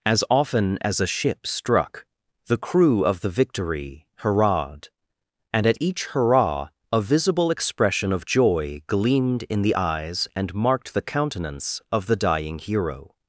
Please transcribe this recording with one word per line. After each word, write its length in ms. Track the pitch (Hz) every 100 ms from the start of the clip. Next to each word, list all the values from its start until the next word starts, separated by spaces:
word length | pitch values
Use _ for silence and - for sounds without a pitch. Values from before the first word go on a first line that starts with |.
As 180 | 107 110 -
often 500 | 131 147 117 98 95
as 180 | 104 98
a 80 | 95
ship 380 | - 135 -
struck, 600 | - - - 110 76 - - _ _ _ -
the 100 | 117
crew 480 | - 180 165 107
of 160 | 85 92
the 80 | 101
Victory 800 | 87 - - 85 76 69 71 _
hurrahed; 720 | - 110 101 107 87 71 73 - _ _ _ _ _ _
and 140 | 110 110
at 100 | 113
each 260 | 170 180
hurrah, 640 | - 143 117 127 95 71 73 _ _
a 100 | 113
visible 500 | 101 151 190 170 170
expression 600 | 165 - - 104 - 95
of 140 | 92
joy 560 | - 127 120 85 73 73 -
gleamed 560 | 101 113 135 127 123
in 180 | - 104
the 140 | 104
eyes 540 | 92 87 80 78 87 - 95
and 180 | 95
marked 400 | 95 120 131 -
the 80 | -
countenance 800 | - 143 147 92 80 69 - - _
of 140 | 110 98
the 100 | 107
dying 440 | 95 80 78 80
hero. 540 | - 107 85 67 71 _